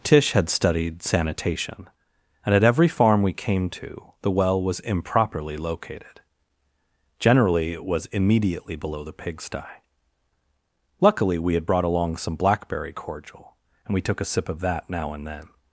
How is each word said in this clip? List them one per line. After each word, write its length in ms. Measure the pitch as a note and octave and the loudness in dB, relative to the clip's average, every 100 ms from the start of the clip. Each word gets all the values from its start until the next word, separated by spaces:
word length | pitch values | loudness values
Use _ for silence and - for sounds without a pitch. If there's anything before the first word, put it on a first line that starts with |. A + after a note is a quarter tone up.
Tish 280 | - D3+ - | 6 4 6
had 180 | G#2 E2 | 0 0
studied 540 | - F2+ E2 E2 E2+ | 0 2 2 -2 -6
sanitation, 840 | - F2 D#2+ D#2 F2+ D#2+ - - F#2+ _ _ _ _ _ | -2 0 0 -2 -4 -4 -8 -12 -20 _ _ _ _ _
and 100 | - | 2
at 80 | G2+ | 6
every 240 | A2+ B2 E3 | 6 6 2
farm 340 | - A2+ G#2+ | 4 4 4
we 120 | G2 | 2
came 360 | - - F#2+ F2+ | -2 -2 -2 -2
to 400 | - E2 E2 - _ | -6 -14 -14 -18 _
the 100 | G2 | -2
well 300 | F#2 F#2 F#2+ | 0 2 0
was 180 | F#2 F2 | -2 -4
improperly 760 | - F#2+ - A2+ A2 D#2+ D2+ D2+ | -4 -4 0 0 0 -4 -8 -6
located. 640 | E2 E2 - D2+ - - _ _ _ _ _ _ _ _ _ _ | -6 -6 -10 -14 -16 -20 _ _ _ _ _ _ _ _ _ _
Generally 540 | A2+ C3 G#2 E2+ D#2+ | 4 6 6 2 0
it 120 | E2+ | -6
was 220 | F#2 E2+ - | -4 -4 -4
immediately 680 | G#2 F#2+ A2+ G#2 E2 - | 0 4 4 2 -4 -8
below 280 | D#2 D#2+ D2+ | -8 -6 -8
the 100 | D2+ | -10
pigsty. 500 | - F2 D#2+ - C#2 - - _ _ _ _ _ _ _ _ _ _ _ _ | -10 -10 -10 -10 -12 -12 -20 _ _ _ _ _ _ _ _ _ _ _ _
Luckily 380 | G3 G#3+ G2 E2+ | 4 4 -2 0
we 160 | E2+ | 0
had 140 | E2+ | -2
brought 200 | E2 F2+ | 0 0
along 320 | F2 E2+ E2+ D#2+ | 2 0 -2 -4
some 180 | - | -6
blackberry 580 | E2 F#2+ G#2 - D#2 D#2 | 0 0 0 -4 -8 -8
cordial, 640 | - - D2+ - - - _ _ _ | -10 -10 -12 -14 -20 -20 _ _ _
and 80 | - | -4
we 80 | F#2+ | -2
took 200 | F2+ F#2+ | -2 -4
a 40 | |
sip 240 | G2 - F2+ | -2 -2 -4
of 120 | E2 | -4
that 280 | F2+ E2 - | -4 -4 -6
now 240 | F2 D2+ | -6 -6
and 140 | D2 D2+ | -8 -12
then. 180 | D2+ D2+ _ _ | -14 -16 _ _